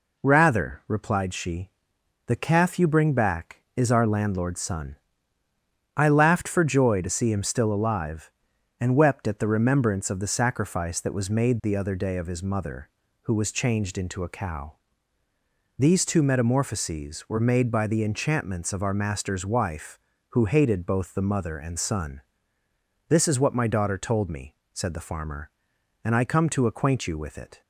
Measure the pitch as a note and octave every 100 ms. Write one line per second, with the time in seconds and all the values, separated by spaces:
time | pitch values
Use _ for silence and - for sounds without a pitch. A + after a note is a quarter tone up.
0 | _ _ C3+ C#3+ E3 G#2+ C2+ C2+ - F2
1 | - G2 F#2 - F2+ E2+ F#2+ _ _ _
2 | _ _ - A#2+ - E3 F3 - F3 D#3
3 | D#3 B2+ G#2 E2+ - - _ - A#2+ A#2
4 | A2+ G#2 G#2 F#2 F2 F2 - E2 C#2+ C#2+
5 | _ _ _ _ _ _ _ _ _ -
6 | D3+ D3 D#3 F3 - - D#3+ C3+ B2+ G2
7 | F2+ - A#2+ G#2 G2+ - A2 G2+ A2 G#2
8 | D#2 D#2+ - _ _ _ _ _ B2 B2+
9 | D3+ - A2+ G#2 G#2+ A2 A#2+ C#3 A2+ G2
10 | - F#2+ G2+ - A#2+ - G2+ F2+ E2+ E2+
11 | - C2+ F#2+ A2 B2 A#2 G#2 G2+ G2 F#2+
12 | G2 F#2 E2+ F2 F#2+ G2 D#2+ B1+ C2+ _
13 | _ _ - G#2+ G#2+ - B2+ A2 F#2+ G2
14 | F2+ - F2 - F#2+ D#2 D2+ _ _ _
15 | _ _ _ _ _ _ _ - C#3+ F#3
16 | - E3+ C#3 C3 A#2 C3 C3+ - - D#2
17 | D2 D#2 - A2 A#2 B2 B2 A2 G#2+ A2
18 | G#2+ G#2 - D#3 - F2+ E2+ G2 G2 G2+
19 | G#2 G2+ - F#2+ G2 A#2+ G2 D2+ - -
20 | _ _ _ B2 G#2+ D3+ C#3 F#2+ F2 F#2+
21 | F2+ - G2 G2+ E2+ D2+ D#2+ E2+ - G#2
22 | D2+ C2+ _ _ _ _ _ _ _ _
23 | _ E3 - B2+ C3+ A#2+ A#2 G#2+ G#2 F#2+
24 | - A2 F2+ D2 C2 _ _ - F#2 D#2+
25 | - E2 D#2 D2 D2+ _ _ _ _ _
26 | A2+ A#2 B2+ D#3+ E3 - A#2 - C#3 C3
27 | - D#2 D2 - A#1 -